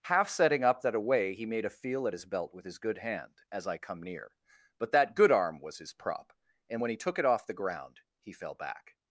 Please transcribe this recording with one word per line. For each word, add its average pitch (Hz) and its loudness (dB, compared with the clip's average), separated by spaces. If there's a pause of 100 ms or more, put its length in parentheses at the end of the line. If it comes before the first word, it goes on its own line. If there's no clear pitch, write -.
Half 180 2
setting 147 4
up 127 4
that 117 0
away 107 2
he 110 -8
made 110 -2
a 101 -2
feel 131 -4
at 95 -2
his 87 -10
belt 92 -4
with 92 -16
his 90 -12
good 110 -4
hand, 92 -8
as 95 -8
I 85 -4
come 85 -10
near. 85 -12 (460)
But 113 -2
that 143 4
good 196 6
arm 82 2
was 76 -14
his 78 -14
prop, - -8 (360)
and 117 -2
when 117 0
he 113 -4
took 180 -4
it 160 0
off 120 2
the 104 -8
ground 85 -6 (180)
he 104 -16
fell 80 -10
back. - -12 (140)